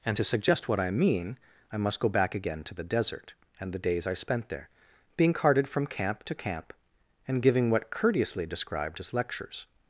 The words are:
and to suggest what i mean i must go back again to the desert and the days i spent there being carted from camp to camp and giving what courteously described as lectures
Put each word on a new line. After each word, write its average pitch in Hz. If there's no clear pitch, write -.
and 107
to 113
suggest 123
what 104
i 92
mean 110
i 107
must 104
go 117
back 95
again 82
to -
the 85
desert 110
and 95
the 92
days 87
i 92
spent 117
there 71
being 165
carted 139
from 143
camp 104
to -
camp -
and 131
giving 123
what 110
courteously 139
described 82
as -
lectures -